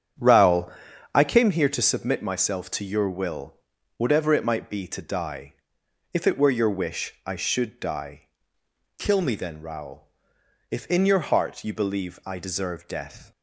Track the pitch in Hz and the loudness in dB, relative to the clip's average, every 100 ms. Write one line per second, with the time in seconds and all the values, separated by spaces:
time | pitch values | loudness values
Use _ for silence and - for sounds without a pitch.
0 | _ _ 120 117 95 87 90 - - - | _ _ 8 10 8 6 -2 -14 -20 -20
1 | - 135 147 240 226 160 143 - - 117 | 0 2 4 4 4 2 0 2 -2 -2
2 | 120 135 104 92 - 95 - - 101 104 | -2 -2 -2 -2 -2 -2 -6 -8 -4 -2
3 | 101 90 92 76 73 _ _ _ _ _ | -2 -2 -4 -4 -10 _ _ _ _ _
4 | 120 151 151 143 113 113 - 104 90 - | 0 2 2 0 0 -2 -4 -8 -6 -10
5 | 80 92 82 69 71 _ _ _ _ _ | -6 -6 -4 -8 -14 _ _ _ _ _
6 | _ 170 196 147 143 120 110 95 85 85 | _ -2 -2 2 2 2 0 0 -4 -6
7 | - _ - 92 - - 117 _ 90 76 | -12 _ -10 -6 -4 -2 -4 _ -6 -6
8 | 71 71 _ _ _ _ _ _ _ - | -10 -16 _ _ _ _ _ _ _ -6
9 | - 202 165 101 90 78 78 78 71 69 | 0 0 0 -2 -6 -8 -10 -10 -10 -14
10 | _ _ _ _ _ _ _ 123 - 180 | _ _ _ _ _ _ _ -8 -2 2
11 | 190 196 143 107 82 - 107 98 101 98 | 4 2 2 0 0 -6 -8 -2 -2 -2
12 | 90 85 - 92 92 90 92 85 - 82 | -6 -10 -10 -8 -6 -6 -6 -6 -8 -8
13 | 71 - - _ | -8 -16 -20 _